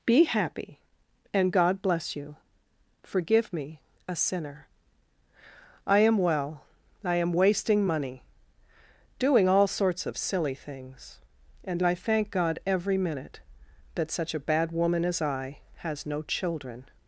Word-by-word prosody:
"Be 245 +8 +7
happy, 335 - -3 0.5
and 185 -2 +3
God 180 +1 +3
bless 170 -4 -1
you; 145 0 -9 0.7
forgive 205 +4 +1
me, 150 -2 -7 0.3
a 180 - -4
sinner. 150 -4 -2 1.2
"I 200 +1 +5
am 220 +1 +6
well, 155 -5 -1 0.4
I 175 -2 0
am 175 0 +1
wasting 200 +3 +3
money, 140 -7 -3 1.0
doing 255 -8 +5
all 195 +2 +6
sorts 185 -2 -1
of - - -6
silly 160 -8 -1
things, 130 -2 -14 0.4
and 180 -1 -2
I 175 0 +3
thank 215 +3 0
God 170 -3 0
every 190 0 0
minute 160 -8 -4 0.5
that 160 -1 -2
such 165 -2 -2
a 155 - -2
bad 160 +3 0
woman 170 +1 +1
as 175 -1 -1
I 135 -2 -3 0.2
has 155 -4 -6
no 150 0 -3
children. 140 -7 -5
170 Hz, 135 wpm, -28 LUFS, 150-190 Hz, 1.2 s, Be